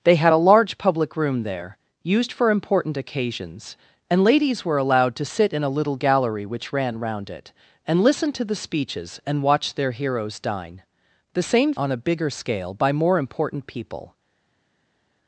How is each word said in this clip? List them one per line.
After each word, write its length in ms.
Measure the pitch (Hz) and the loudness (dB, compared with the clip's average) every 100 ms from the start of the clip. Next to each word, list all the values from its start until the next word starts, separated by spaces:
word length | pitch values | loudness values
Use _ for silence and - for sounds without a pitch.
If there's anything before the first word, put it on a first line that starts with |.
They 120 | 175 | 6
had 180 | 170 165 | 6 6
a 140 | 160 | 6
large 340 | 175 214 220 - | 8 6 6 0
public 380 | 202 160 151 - | 0 0 -2 0
room 260 | 147 127 | -2 -2
there, 340 | 107 90 90 - _ _ | -4 -6 -10 -16 _ _
used 280 | 160 208 240 | -2 -2 -2
for 200 | - 233 | 0 2
important 460 | 208 - 190 156 139 | 2 0 0 0 -6
occasions; 800 | - 143 123 - 87 92 - - _ _ _ | -6 -4 -4 -6 -12 -12 -18 -20 _ _ _
and 140 | 180 | 2
ladies 420 | 196 285 285 233 | 4 4 2 -2
were 120 | 175 143 | -2 0
allowed 400 | 135 131 127 - | 4 4 4 0
to 80 | |
sit 280 | 147 - 208 | -6 0 0
in 120 | 151 | 0
a 100 | 143 | -2
little 220 | 139 151 135 | -2 -2 0
gallery 500 | 139 135 123 107 101 | 2 2 2 -4 -6
which 240 | 117 - | -8 -6
ran 300 | 139 127 113 | -4 -4 -4
round 280 | 113 107 98 | -6 -6 -8
it, 220 | 78 - _ _ _ | -14 -16 _ _ _
and 160 | - 170 | 0 4
listen 300 | 226 294 302 | 4 4 -2
to 120 | 262 | -4
the 100 | 214 | -4
speeches 640 | 208 - 160 131 95 85 - - | -4 -4 -4 -4 -8 -10 -10 -4
and 160 | 147 | 0
watch 320 | 139 147 - | 2 2 0
their 160 | - 135 | -4 -4
heroes 480 | 117 139 123 107 - | -4 -4 -4 -4 -6
dine. 440 | 120 98 85 92 _ _ _ _ _ | -6 -6 -8 -16 _ _ _ _ _
The 100 | - | -6
same 320 | 175 233 294 | 0 2 2
on 180 | 285 139 | 0 -2
a 100 | 127 | -2
bigger 280 | 165 165 156 | -2 -2 -2
scale 420 | - - 104 90 | -6 -6 -6 -6
by 200 | 101 139 | 0 0
more 260 | 147 165 185 | 2 2 0
important 480 | 131 - 151 143 - | -2 -4 -6 -6 -10
people. 480 | 123 107 76 - _ _ _ _ _ _ _ _ _ _ _ | -12 -10 -12 -14 _ _ _ _ _ _ _ _ _ _ _